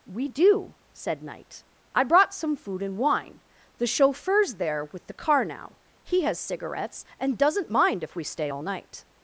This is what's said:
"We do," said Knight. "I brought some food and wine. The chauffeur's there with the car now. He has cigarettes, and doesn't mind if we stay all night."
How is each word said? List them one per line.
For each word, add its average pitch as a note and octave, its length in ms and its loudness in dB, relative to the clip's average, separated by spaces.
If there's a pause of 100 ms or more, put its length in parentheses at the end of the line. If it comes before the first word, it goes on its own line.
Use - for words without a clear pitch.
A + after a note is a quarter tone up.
"We A3+ 220 -6
do," C#4+ 500 4 (180)
said D3+ 300 -6
Knight. - 420 -16 (300)
"I B3 80 2
brought C4+ 300 4
some D4+ 240 -2
food F#3+ 260 -6
and G3 140 -6
wine. A#3+ 440 -2 (380)
The A#3+ 80 0
chauffeur's F4 680 2
there D3+ 380 -2
with - 140 -12
the G3+ 60 -14
car C#4+ 320 2
now. - 340 -10 (240)
He F4+ 200 0
has G3+ 160 0
cigarettes, E3+ 680 -6 (140)
and C4+ 180 -2
doesn't D#4 340 0
mind A#3 320 2
if - 120 -10
we E3+ 80 -4
stay D3 280 -4
all C#3+ 140 -4
night." - 440 -8 (180)